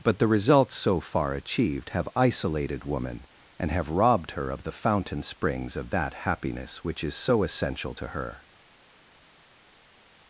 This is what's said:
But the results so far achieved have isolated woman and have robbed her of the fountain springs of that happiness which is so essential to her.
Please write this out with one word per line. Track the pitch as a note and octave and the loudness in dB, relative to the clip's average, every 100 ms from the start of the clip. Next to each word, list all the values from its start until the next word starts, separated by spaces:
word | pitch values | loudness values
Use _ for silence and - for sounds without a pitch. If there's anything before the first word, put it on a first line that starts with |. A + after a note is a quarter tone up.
But | A#2 G2+ | 2 4
the | A2+ | 4
results | A2 G#2+ C#3+ B2 | 4 6 6 6
so | - A2+ F2 | 0 2 0
far | - F2 C#2+ | 0 -2 0
achieved | C#2 - - G#2 C#2 - | -2 -2 0 2 0 -4
have | F#2 - | -4 -2
isolated | - B2+ - F#2+ D#2 C#2 C#2 | 2 2 2 -2 0 -2 -4
woman | C#2 C#2 B1 A#1+ B1 - - - | -4 -4 -4 -8 -14 -20 -20 -4
and | E2+ | 0
have | E2+ D2 | 0 0
robbed | E2+ A#2 A2 D#2+ | 4 4 4 0
her | - C2+ | -6 -4
of | C2+ | -4
the | D#2+ | -8
fountain | - A#2+ G#2 - D2 | -4 0 0 0 -6
springs | - - F2 B1+ B1+ D2 | -6 -2 -2 -2 -6 -6
of | B1+ | -4
that | F#2+ C#2+ | -2 -2
happiness | - - E2+ C2+ B1 C2 - | -4 -4 -2 -4 -6 -10 -8
which | E2+ D#2+ | -6 -4
is | D2+ | -6
so | - - A#2 | -2 2 2
essential | E2+ - D2 C2 - | 2 0 -4 -4 -8
to | - - | -8 -8
her. | D2+ A#1+ A1+ - - - - - - - - - - - - - - - - - - | -6 -8 -10 -20 -20 -20 -20 -20 -20 -20 -20 -20 -20 -20 -20 -20 -20 -20 -20 -20 -20